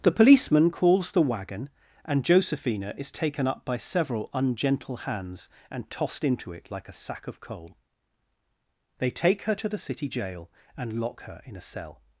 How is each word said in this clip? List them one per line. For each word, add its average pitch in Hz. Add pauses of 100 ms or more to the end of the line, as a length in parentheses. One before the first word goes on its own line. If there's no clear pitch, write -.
The -
policeman 170
calls 180
the 180
'wagon' 113 (360)
and 143
Josephina 127
is 135
taken 147
up -
by 123
several 120
ungentle 135
hands 92 (220)
and 123
tossed -
into 127
it 85
like 98
a 98
sack -
of 131
coal. 85 (1200)
They 127
take 190
her 220
to 202
the 208
city -
jail 92 (260)
and 117
lock 113
her 85
in 113
a 92
cell. 80 (180)